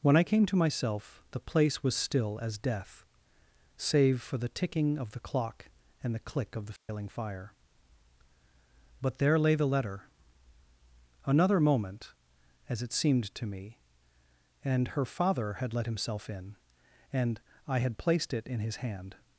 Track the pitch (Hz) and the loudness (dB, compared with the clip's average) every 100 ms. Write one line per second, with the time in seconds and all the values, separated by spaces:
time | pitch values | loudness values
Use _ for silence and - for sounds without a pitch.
0 | 143 151 175 214 208 190 160 - 120 107 | 8 6 6 4 4 4 2 0 -2 -4
1 | - - _ 127 - 160 151 - 131 - | -8 -20 _ -12 -2 4 4 2 -2 0
2 | - 139 107 110 117 104 131 104 95 - | 0 0 0 -4 -6 -4 -4 -4 -8 -20
3 | _ _ _ _ _ _ _ - - 151 | _ _ _ _ _ _ _ -8 2 6
4 | 135 127 - 123 120 - 180 165 147 147 | 6 4 -2 -4 -4 -4 -2 0 0 0
5 | 117 - - 131 113 - - _ _ _ | -4 -8 -4 -4 -4 -8 -20 _ _ _
6 | 123 117 - 147 107 113 104 101 - 107 | -6 -4 -4 -6 -4 -8 -10 -12 -10 -8
7 | 101 - 110 95 101 _ _ _ _ - | -8 -6 -8 -8 -12 _ _ _ _ -20
8 | _ _ _ _ _ _ _ - - - | _ _ _ _ _ _ _ -20 -20 -4
9 | 131 - 143 160 156 156 143 135 110 98 | -4 2 2 4 4 4 2 0 -2 -8
10 | - _ - _ - - _ _ - - | -14 _ -20 _ -20 -20 _ _ -20 -20
11 | - _ - 143 185 196 147 135 95 104 | -20 _ 2 4 4 4 4 2 0 -10
12 | - _ _ _ _ _ - 113 120 - | -18 _ _ _ _ _ -8 -6 -4 0
13 | 156 127 107 - 107 95 101 - _ _ | 4 4 2 -6 -8 -8 -12 -18 _ _
14 | _ _ _ _ _ _ 139 127 123 - | _ _ _ _ _ _ -2 0 0 -2
15 | 131 - 180 147 104 101 123 120 113 110 | -4 0 0 0 -4 -4 -4 -2 -4 -4
16 | - 104 - 98 92 101 _ _ _ _ | -4 -6 -6 -10 -10 -16 _ _ _ _
17 | _ 135 120 113 _ - - 131 123 110 | _ 0 0 -2 _ -18 -4 0 0 0
18 | - 170 - 117 - 120 107 - 123 98 | 0 0 0 -6 -4 -4 -4 -4 -6 -6
19 | 95 - _ | -10 -16 _